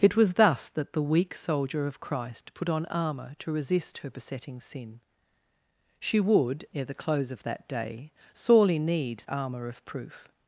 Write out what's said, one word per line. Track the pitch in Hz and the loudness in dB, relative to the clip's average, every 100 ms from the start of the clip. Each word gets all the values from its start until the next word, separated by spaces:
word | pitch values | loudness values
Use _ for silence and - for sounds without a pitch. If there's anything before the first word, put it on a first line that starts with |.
It | 196 | 6
was | 220 208 | 6 4
thus | 180 208 131 - | 6 4 4 -4
that | - 143 | -6 -4
the | 156 | -2
weak | 147 160 185 | 2 2 2
soldier | - - 147 135 151 | -6 -2 -2 -2 -2
of | 143 - | -4 -6
Christ | - 135 120 117 - | -6 -6 -6 -10 -18
put | - 165 | -6 -4
on | 156 165 | -2 -2
armour | 170 165 139 123 147 | -2 -2 -4 -10 -10
to | - | -4
resist | 156 135 180 - - | -4 0 -2 -2 -10
her | 139 | -10
besetting | 123 - 127 - 123 | -10 -10 -10 -10 -12
sin. | - 135 113 113 _ _ _ _ _ _ _ _ _ _ | -10 -10 -12 -16 _ _ _ _ _ _ _ _ _ _
She | - 220 | 0 2
would, | 190 208 123 143 - | 6 4 4 -2 -6
ere | 147 | -6
the | 131 | -6
close | 139 - 147 127 | -6 -2 0 -2
of | 131 | -6
that | 120 117 - | -6 -6 -6
day, | 123 113 113 151 _ - | -6 -6 -8 -14 _ -20
sorely | - - 233 202 160 | -6 6 8 8 4
need | 156 170 127 113 - | 0 0 -2 -6 -6
armour | 139 135 123 120 | -6 -4 -6 -8
of | 120 | -10
proof. | - 131 113 - - _ | -10 -10 -10 -16 -20 _